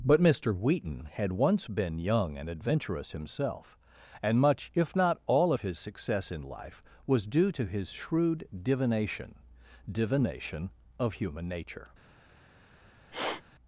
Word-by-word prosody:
But 145 +3 +8
Mister 160 -9 +5
Wheaton 95 - -1
had 100 +2 -2
once 195 - +3
been 95 -7 -2
young 95 -3 +1
and 70 +4 -8
adventurous 85 - -2
himself, 75 -2 -6 0.5
and 110 +4 +4
much 145 0 +4
if 170 -1 +1
not 180 -3 +4
all 170 -2 +5
of 130 - +1
his 95 -5 -4
success - - -4
in 75 - -6
life 70 0 -13 0.2
was 125 -7 +2
due 170 - +4
to 140 -8 -2
his 95 -1 -5
shrewd 165 0 0 0.2
divination 120 -5 0 0.6
divination 115 - -1 0.3
of - - 0
human 85 +4 -5
nature. 85 -2 -9
110 Hz, 130 wpm, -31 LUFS, -, 0.6 s, But